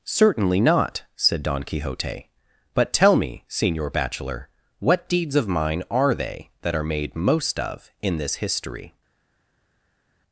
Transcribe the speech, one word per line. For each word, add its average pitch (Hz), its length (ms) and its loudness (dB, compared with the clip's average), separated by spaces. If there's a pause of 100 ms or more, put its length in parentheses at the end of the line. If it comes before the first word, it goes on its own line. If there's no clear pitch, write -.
"Certainly 101 580 4
not," 139 420 2 (120)
said - 280 0
Don 71 180 -2
Quixote; 69 680 -6 (420)
"but 123 180 2
tell 196 240 6
me, 65 320 -2
señor 78 460 -2
bachelor, 65 560 -4 (300)
what 165 280 0
deeds 170 280 0
of 131 120 2
mine 80 440 0
are 131 240 2
they 50 340 -8 (140)
that 85 100 -2
are 78 100 0
made 76 320 -4
most 120 440 0
of - 320 -8 (100)
in 92 160 0
this 73 180 -4
history?" - 600 -8 (1400)